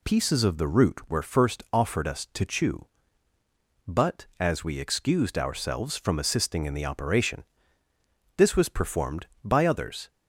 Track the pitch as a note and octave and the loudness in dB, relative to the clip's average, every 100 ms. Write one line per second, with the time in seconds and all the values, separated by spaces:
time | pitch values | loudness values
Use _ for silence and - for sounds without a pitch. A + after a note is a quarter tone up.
0 | - A3 - C3+ A2 D#2+ D2+ F#2+ G#2+ - | 2 0 2 2 2 2 2 6 4 2
1 | - D#2+ - - B2 - - A2+ A2+ - | -4 -4 0 2 2 0 -2 0 0 -2
2 | D2+ C#2 - - F#2+ - C#3 C2 - _ | -4 -6 -10 -6 -4 0 -2 -2 -12 _
3 | _ _ _ _ _ _ _ _ - F2 | _ _ _ _ _ _ _ _ -2 2
4 | D#3+ - - _ F2 D#2+ E2 C#2 C#2 - | 2 -2 -20 _ 0 0 -4 -6 -4 -4
5 | - F3+ G#2 - C2+ - - B1+ C#3 - | 0 0 0 -2 -4 -6 -6 -4 -4 -4
6 | - D#2 C#2+ B2 - E2+ D2 C#2+ C#2+ C#2 | -2 0 0 -2 -2 -4 -4 -4 -6 -6
7 | C#2+ A2 - - - _ _ _ _ _ | -2 0 0 -6 -18 _ _ _ _ _
8 | _ _ _ - G3+ - - - D#2+ F2 | _ _ _ 4 4 6 0 0 -2 -2
9 | C2 D2+ - _ G#2 C3 E3+ G#2 B1 - | -2 -6 -12 _ 0 2 2 0 -6 -10
10 | - _ | -16 _